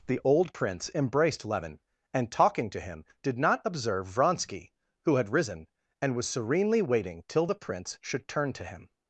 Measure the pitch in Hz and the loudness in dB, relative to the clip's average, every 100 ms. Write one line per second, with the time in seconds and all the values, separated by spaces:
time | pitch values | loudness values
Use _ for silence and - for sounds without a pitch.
0 | - 127 135 151 175 - 117 90 - 160 | -2 2 4 4 4 0 -2 -2 -4 -2
1 | 131 139 160 - 107 101 82 76 _ _ | 2 4 2 0 -4 -4 -4 -12 _ _
2 | _ 131 117 - 190 165 190 95 92 80 | _ -2 -2 4 4 4 -4 -6 -10 -14
3 | - _ 139 120 160 247 226 165 113 95 | -16 _ -4 0 2 2 -2 -4 -2 -2
4 | 95 98 156 175 - 92 - _ _ _ | -2 2 2 2 -6 -10 -14 _ _ _
5 | - 131 104 139 127 82 80 _ _ _ | 2 2 2 0 0 -6 -14 _ _ _
6 | 143 120 117 135 110 165 208 226 160 120 | -2 -2 -2 -4 0 2 2 2 2 0
7 | 90 85 - 160 170 190 - 92 90 - | 0 -10 -2 0 0 -2 -6 -8 -8 -12
8 | - 135 - 151 143 110 92 92 - _ | -6 -6 -4 -4 -2 -4 -12 -12 -18 _